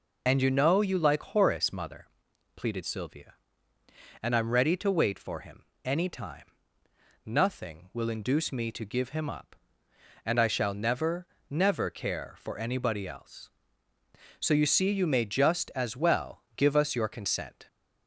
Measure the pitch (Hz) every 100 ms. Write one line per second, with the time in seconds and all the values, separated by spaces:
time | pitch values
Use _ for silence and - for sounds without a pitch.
0 | _ _ 127 135 131 135 147 190 202 185
1 | 151 151 - 208 175 82 - 95 82 -
2 | - _ _ _ _ - 117 95 - 101
3 | 85 - - _ _ _ _ _ _ -
4 | - - 117 120 113 123 139 180 202 180
5 | 113 98 - 82 80 - _ _ 127 143
6 | 175 - 95 73 - _ _ _ _ _
7 | _ _ - 123 196 - 87 78 87 117
8 | 117 110 107 143 - 127 117 - 104 123
9 | 127 156 151 76 - - _ _ _ _
10 | - - - 120 113 - 104 101 113 127
11 | 160 175 - _ _ 147 196 151 92 -
12 | 104 85 71 - - - 117 127 120 107
13 | 92 69 - - - _ _ _ _ _
14 | _ - - - - 151 147 - 190 202
15 | 175 131 110 127 143 170 - 131 123 123
16 | 170 113 65 - _ - 143 147 147 123
17 | 110 - 101 - 69 _ - _ _ _